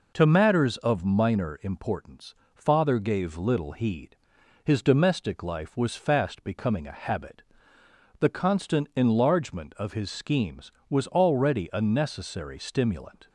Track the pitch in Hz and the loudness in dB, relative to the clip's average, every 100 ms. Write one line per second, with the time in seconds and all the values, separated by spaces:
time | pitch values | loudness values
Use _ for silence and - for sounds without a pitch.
0 | _ - 156 175 214 180 135 - 117 104 | _ 4 6 8 6 4 2 0 0 0
1 | 92 101 113 110 80 76 95 90 - 90 | 2 2 2 2 -2 -6 -8 -6 -4 -6
2 | - 65 - _ _ _ - 151 151 123 | -6 -20 -20 _ _ _ 2 2 2 0
3 | 101 101 87 80 101 120 73 - 113 80 | 0 -2 -2 -4 0 0 -2 -4 -4 -4
4 | - _ _ _ _ _ - 143 - 135 | -12 _ _ _ _ _ 0 2 4 4
5 | 185 - 110 90 87 82 80 - 117 - | 4 2 -6 -6 -6 -6 -8 -4 -4 -2
6 | - 143 110 - 104 95 127 101 71 - | 0 0 0 -6 -12 -6 -4 -4 -6 -12
7 | - 95 73 - _ _ _ _ _ _ | -6 -6 -8 -20 _ _ _ _ _ _
8 | _ _ 147 - 180 196 - 156 143 - | _ _ -2 0 0 0 0 -2 -2 2
9 | 123 113 131 175 135 90 73 - 104 110 | 2 4 2 2 -2 -10 -12 -8 -8 -6
10 | 98 - - 147 98 - - _ _ 139 | -8 -10 -2 -2 -2 -6 -20 _ _ -4
11 | - 175 185 135 143 123 82 98 107 120 | -2 2 2 2 0 0 -4 -2 0 0
12 | 151 - - 95 73 67 - - 120 82 | -2 -6 -10 -10 -10 -12 -4 0 0 -2
13 | 64 - - | -10 -20 -20